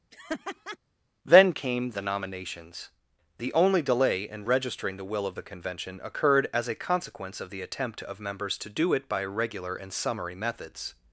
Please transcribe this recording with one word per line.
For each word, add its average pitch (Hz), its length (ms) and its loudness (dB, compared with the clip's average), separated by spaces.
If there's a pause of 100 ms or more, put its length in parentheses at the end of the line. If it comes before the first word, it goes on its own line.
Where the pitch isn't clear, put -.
(1200)
Then 175 300 10
came 123 380 -4
the 104 100 -6
nominations. 95 880 -8 (480)
The 120 160 -6
only 185 280 6
delay 120 460 4
in 104 180 -10
registering 120 520 0
the 95 80 -8
will 101 220 -2
of 92 100 -2
the 92 80 -8
convention 92 600 -8
occurred 139 500 2
as 120 160 0
a 113 60 -2
consequence 104 680 -4
of 95 100 -8
the 95 120 -8
attempt 113 400 -6
of 98 180 -10
members 101 380 -4
to 110 100 -10
do 156 240 2
it - 160 0
by 98 160 0
regular 98 520 -2
and 98 160 -10
summary 92 420 -4
methods. 95 600 -8 (180)